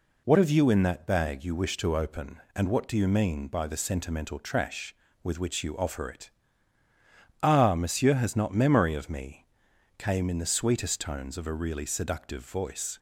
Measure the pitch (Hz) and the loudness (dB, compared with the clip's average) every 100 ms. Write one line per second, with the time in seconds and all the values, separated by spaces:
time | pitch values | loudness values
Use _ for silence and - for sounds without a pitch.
0 | _ _ - 170 165 151 143 101 92 87 | _ _ 4 6 6 4 6 6 4 0
1 | - 92 78 69 85 85 95 - 92 80 | 0 0 0 -4 -6 -2 -2 0 0 0
2 | 78 - 69 - - - 95 120 - 110 | -2 -6 -10 -14 -12 -2 0 0 -2 0
3 | 95 104 101 76 71 87 78 80 - 92 | 2 2 2 -2 -4 -4 -4 -6 -2 -4
4 | - 78 78 73 - 127 73 - - _ | -2 -6 -6 -10 -4 -4 -4 -8 -14 _
5 | _ _ 92 85 87 - 78 80 90 - | _ _ -6 -4 -4 -4 -6 -4 -4 -4
6 | 67 - - _ _ _ _ _ _ _ | -10 -10 -20 _ _ _ _ _ _ _
7 | _ - _ _ 147 151 113 85 87 - | _ -20 _ _ 4 6 6 4 0 2
8 | 127 135 113 107 107 101 135 135 82 76 | 2 4 2 0 0 2 4 6 4 0
9 | 69 73 65 - _ _ _ _ _ - | -6 -8 -10 -16 _ _ _ _ _ -8
10 | - 95 90 85 82 - 117 120 - - | -2 0 0 -2 -2 0 0 0 -2 -6
11 | - 69 67 78 80 80 82 73 73 - | -6 -6 -8 -8 -6 -4 -4 -4 -6 -6
12 | 85 80 - 69 60 95 87 - - - | -4 -6 -8 -12 -8 -6 -6 -8 -10 -10